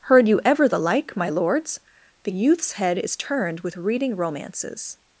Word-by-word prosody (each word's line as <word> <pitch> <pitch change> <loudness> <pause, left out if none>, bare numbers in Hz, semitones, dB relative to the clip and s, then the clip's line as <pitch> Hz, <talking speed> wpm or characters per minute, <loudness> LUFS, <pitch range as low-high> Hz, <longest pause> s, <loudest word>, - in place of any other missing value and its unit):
"Heard 255 -3 +8
you 215 -2 +4
ever 285 +3 +5
the - - 0
like, 240 - 0
my 175 -4 -2
lords? 180 - -1 0.4
The 205 - -4
youth's 300 - +2
head 185 -3 -1
is - - -2
turned 180 -13 -3
with 180 0 -8
reading 230 +7 -2
romances. 165 -6 -6
210 Hz, 175 wpm, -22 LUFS, 175-270 Hz, 0.4 s, Heard